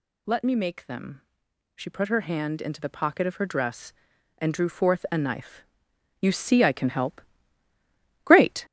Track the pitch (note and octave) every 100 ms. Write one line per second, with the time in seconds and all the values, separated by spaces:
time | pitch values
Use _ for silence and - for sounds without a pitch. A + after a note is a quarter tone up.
0 | _ _ - A#3 B3+ B3 F3+ - - B2+
1 | C3+ C#3 _ _ _ _ _ - - -
2 | G3 A3+ D#3+ D#3+ D3+ D#3 - D3+ D3 -
3 | D3+ - F#3 - G3 C#3 B2 - - _
4 | _ _ _ _ D#3+ D#3 F3 - F#3 F3+
5 | - E3+ C#3 A#2 - - _ _ _ _
6 | _ _ F#3+ - - B3 F3+ C3 C3 C3+
7 | B2+ - _ _ _ _ _ _ _ _
8 | _ _ - D4+ G3+ - -